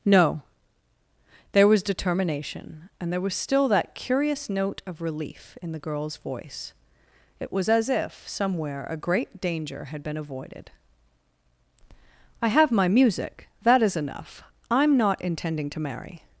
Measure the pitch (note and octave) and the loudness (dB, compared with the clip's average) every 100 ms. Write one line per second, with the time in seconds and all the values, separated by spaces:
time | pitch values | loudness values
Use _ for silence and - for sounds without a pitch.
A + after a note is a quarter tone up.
0 | G3+ G3 D#3 D3+ - _ _ _ _ _ | 6 6 6 0 -12 _ _ _ _ _
1 | _ _ _ - _ G3+ G3+ G#3+ - F#3 | _ _ _ -20 _ 4 6 6 2 -2
2 | F#3+ F3 F3+ D3 D3+ E3+ - D#3 E3 _ | -2 0 0 -2 -6 -12 -14 -16 -18 _
3 | E3+ F3+ F#3+ - - C4+ C4+ G3 - - | -4 -2 -4 -6 0 2 4 2 0 -10
4 | - C4 D4 C#4+ - G3 G3 - - D#3+ | -2 0 0 -2 -4 -2 -2 -4 -12 -6
5 | E3 D3+ D3+ - - - E3+ D#3+ D#3+ D3 | -6 -6 -8 -10 -20 -12 -8 -8 -6 -6
6 | D3+ - C#3 B2+ - - - _ _ _ | -6 -8 -8 -8 -10 -14 -14 _ _ _
7 | _ _ _ _ - G3 F#3+ A3+ A3+ A#3 | _ _ _ _ -4 -2 2 2 2 -2
8 | - - - - G3 F3 D3+ C#3 C3 D#3 | -2 -10 -14 -4 -4 -2 -4 -6 -8 -6
9 | F3 F#3+ - - F3+ E3 D#3 - C3+ D3 | -2 -2 -2 -6 -4 -4 -6 -8 -10 -8
10 | D3 D#3 D3 C3 - - - _ _ _ | -6 -8 -8 -10 -12 -16 -18 _ _ _
11 | _ _ _ _ _ _ _ _ - - | _ _ _ _ _ _ _ _ -20 -20
12 | - _ _ _ A3+ B3 D#4 A3 F3+ A3 | -20 _ _ _ 2 4 4 4 4 6
13 | C4 E3+ G2 - - _ A#3 B3+ G#3+ E3 | 4 2 -6 -10 -20 _ 4 4 4 0
14 | C#3+ - - - - _ _ B3 D4+ C4+ | -6 -8 -14 -20 -20 _ _ 0 4 4
15 | G#3+ F#3+ F3+ E3 E3 D#3 D3 D#3+ D3+ A2+ | 4 0 -4 -4 -4 -4 -4 -4 -6 -8
16 | G2+ E3 _ _ | -12 -16 _ _